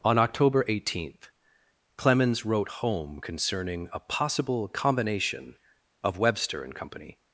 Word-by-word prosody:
On 115 +2 +5
October 130 +4 +4
eighteenth 90 -8 -4 0.7
Clemens 125 -2 +4
wrote 110 -2 0
home 80 -11 -4
concerning 90 +2 -3
a - - -6
possible 135 -7 -1
combination 110 -4 -1 0.5
of 100 -2 -1
Webster 115 -2 +1
and - - -14
Company. - - -13
110 Hz, 115 wpm, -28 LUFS, 95-125 Hz, 0.7 s, On